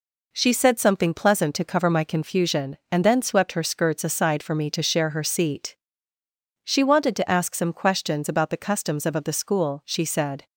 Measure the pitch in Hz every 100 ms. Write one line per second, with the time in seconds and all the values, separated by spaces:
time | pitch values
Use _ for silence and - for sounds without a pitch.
0 | _ _ _ - 247 240 254 233 214 196
1 | 170 160 202 208 156 - 175 185 175 160
2 | 156 160 151 185 170 151 135 151 _ 175
3 | 185 254 - 202 185 165 160 - 165 156
4 | 165 - 165 151 - 156 151 170 151 170
5 | 156 151 151 - 165 139 - - _ _
6 | _ _ _ _ _ _ - - 269 302
7 | 294 202 - 180 175 - 170 - 190 185
8 | - 151 147 165 156 175 - 202 - 147
9 | 165 151 147 151 - 202 151 143 - -
10 | 160 - 147 139 _